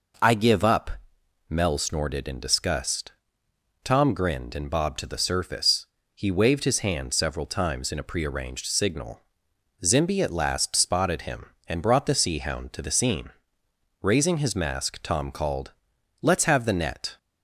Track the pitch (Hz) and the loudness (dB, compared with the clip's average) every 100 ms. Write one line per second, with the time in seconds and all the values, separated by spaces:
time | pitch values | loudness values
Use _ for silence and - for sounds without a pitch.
0 | _ _ 113 113 117 101 107 110 - - | _ _ 4 6 6 6 4 2 0 -10
1 | - _ _ _ _ 78 85 73 - 80 | -12 _ _ _ _ 0 2 0 -2 -2
2 | 73 69 69 65 - - 95 71 - - | -2 -4 -6 -8 -2 -2 0 -2 -2 -6
3 | - _ _ _ _ _ _ _ - 131 | -8 _ _ _ _ _ _ _ 0 4
4 | 147 92 92 67 60 73 71 82 76 - | 4 2 0 -2 -6 -8 -2 0 -2 -4
5 | - - - 90 85 - - - - _ | -10 -4 0 0 -2 0 0 0 -4 _
6 | _ _ 98 90 113 139 139 - 104 76 | _ _ -2 4 4 4 0 0 0 -2
7 | 65 - 80 78 73 - 85 65 62 76 | -2 -2 -2 -4 -6 -2 -2 -2 -4 -6
8 | - 90 73 67 64 65 - - 101 76 | -6 -4 -4 -4 -8 -8 -4 -2 -2 -4
9 | 57 - _ _ _ _ _ _ 101 123 | -12 -14 _ _ _ _ _ _ 2 4
10 | 170 196 175 85 71 65 - - - 87 | 4 0 -2 0 -2 -2 -2 0 0 0
11 | 92 80 - 60 - _ - 85 98 131 | 0 -2 -6 -10 -12 _ -8 -2 2 2
12 | - 139 92 76 76 64 64 - 76 - | 2 0 0 -2 -4 -6 -8 -10 -4 0
13 | 123 82 - _ _ _ _ _ _ _ | 0 -2 -6 _ _ _ _ _ _ _
14 | 95 123 156 165 143 95 76 67 - - | 2 4 4 0 0 0 -2 -2 -6 -8
15 | - 80 69 - 76 67 67 _ _ _ | -4 -2 -2 -4 -4 -2 -8 _ _ _
16 | _ _ 143 180 - 143 113 92 76 - | _ _ 0 2 4 2 2 0 -2 -4
17 | - - _ _ | -12 -12 _ _